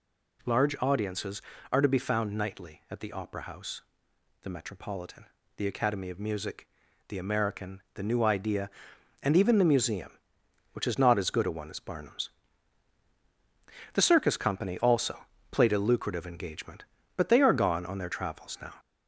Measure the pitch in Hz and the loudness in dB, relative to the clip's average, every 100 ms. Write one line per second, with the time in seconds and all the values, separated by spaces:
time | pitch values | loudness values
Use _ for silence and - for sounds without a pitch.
0 | _ _ _ _ - 120 143 139 131 139 | _ _ _ _ -2 2 2 0 0 0
1 | 98 92 98 101 - - - 135 143 131 | -2 -4 -8 -10 -16 -20 -2 2 2 2
2 | - 113 107 107 104 - 85 - _ 104 | 0 -2 -2 -2 -4 -6 -16 -16 _ -12
3 | 104 98 90 85 - 80 95 - _ _ | -8 -10 -8 -10 -10 -12 -12 -12 _ _
4 | _ _ _ _ 98 87 - 98 - 98 | _ _ _ _ -8 -8 -10 -12 -8 -6
5 | 87 - - _ _ - 101 - 110 101 | -8 -14 -20 _ _ -4 -4 0 -2 -2
6 | 92 90 107 104 101 - - _ _ _ | -6 -4 -4 -2 -4 -8 -20 _ _ _
7 | _ 95 95 107 104 - 92 95 _ - | _ -6 -2 0 0 -2 -10 -12 _ -6
8 | 101 120 110 101 104 101 101 - - - | -2 2 2 2 0 -2 -2 -10 -20 -20
9 | _ _ 139 160 202 220 175 139 120 101 | _ _ 4 4 6 6 6 4 2 -2
10 | - _ _ _ _ _ _ - 127 117 | -6 _ _ _ _ _ _ -6 -4 4
11 | 127 107 92 120 95 80 76 - - 80 | 6 6 2 0 -2 -4 -10 -12 -10 -10
12 | 73 - - _ _ _ _ _ _ _ | -12 -12 -14 _ _ _ _ _ _ _
13 | _ _ _ _ _ _ - - - - | _ _ _ _ _ _ -20 -20 -4 0
14 | - 339 151 - 113 95 98 90 123 120 | 4 4 4 0 0 0 -4 0 4 4
15 | - - - _ _ - 117 101 104 120 | 0 -8 -16 _ _ 2 4 4 2 2
16 | - 87 87 85 87 78 - - - _ | 0 -6 -8 -10 -10 -10 -14 -16 -20 _
17 | _ - 180 247 269 135 98 85 90 98 | _ -4 4 6 6 4 2 0 -4 -6
18 | 90 - 87 - - - 76 - _ _ | -6 -4 -6 -8 -14 -14 -14 -16 _ _